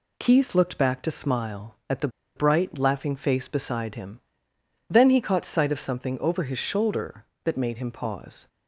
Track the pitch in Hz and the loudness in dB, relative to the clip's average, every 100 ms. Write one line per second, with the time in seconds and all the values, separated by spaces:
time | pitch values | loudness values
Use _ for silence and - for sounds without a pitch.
0 | _ _ - 254 262 180 175 - 135 127 | _ _ 4 4 6 2 2 2 0 0
1 | - - 143 123 113 101 110 _ _ 131 | -4 -4 -2 -2 -2 -8 -12 _ _ -4
2 | 135 _ _ - 147 156 185 - 135 139 | -4 _ _ 0 2 2 0 0 0 0
3 | 147 139 147 131 - 143 - 117 113 110 | -4 -2 0 0 -2 -6 -2 -4 -4 -8
4 | 95 110 _ _ _ _ _ _ _ 196 | -12 -14 _ _ _ _ _ _ _ 6
5 | 262 254 - 185 - - 147 143 - 127 | 6 4 2 -2 0 0 0 -2 -4 -4
6 | 135 127 160 175 131 131 - 202 220 123 | -4 -2 -2 -2 -4 -4 -2 0 0 -2
7 | 82 - _ _ - 135 120 113 123 - | -6 -12 _ _ -4 -2 -2 -2 -8 -6
8 | 113 98 - - - _ | -6 -6 -12 -18 -20 _